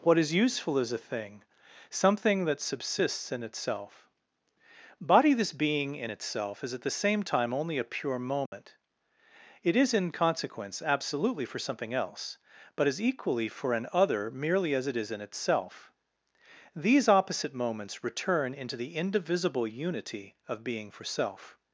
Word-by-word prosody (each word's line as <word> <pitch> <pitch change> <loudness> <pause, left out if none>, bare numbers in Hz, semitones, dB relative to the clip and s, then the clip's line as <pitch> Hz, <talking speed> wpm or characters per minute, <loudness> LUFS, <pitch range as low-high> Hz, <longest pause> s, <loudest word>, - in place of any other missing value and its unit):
What 170 0 +7
is 160 -1 +3
useful 190 - +3
is 125 -2 -1
a 115 - -1
thing, 105 -4 -8 0.5
something 200 -1 +4
that 150 -3 0
subsists - - -1
in 125 -2 -4
itself; 105 -2 -7 0.9
body 255 - +7
this 220 -7 0
being 145 -2 0
in 115 -6 -6
itself 100 +1 -5
is 130 -1 -4
at 125 - -8
the - - 0
same 205 0 +2
time 120 -9 0
only 150 +1 -2
a - - 0
pure 135 -3 -4
moment: 130 -5 -5 0.9
it 170 - +2
is 260 -2 +5
in 180 -6 +2
consequence 150 - -1
absolutely 150 - 0
for - - -7
something - - -5
else, - - -4 0.4
but 145 -1 +4
is 140 +9 0
equally 175 - 0
for 130 -4 -2
an 115 +1 -2
other 115 - +3
merely 160 +3 +1
as 130 +1 0
it 135 - -2
is 115 -1 -3
in 105 - -5
itself: 105 - -2 0.8
these 225 - +5
opposite 190 -7 +4
moments 115 -5 -5
return 140 +1 0
into 130 -4 -7
the 130 +7 -7
indivisible 175 - 0
unity 115 - -7
of 115 -2 -6
being 110 -4 -5
for - - -17
self. - - -4
140 Hz, 155 wpm, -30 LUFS, 120-180 Hz, 0.9 s, What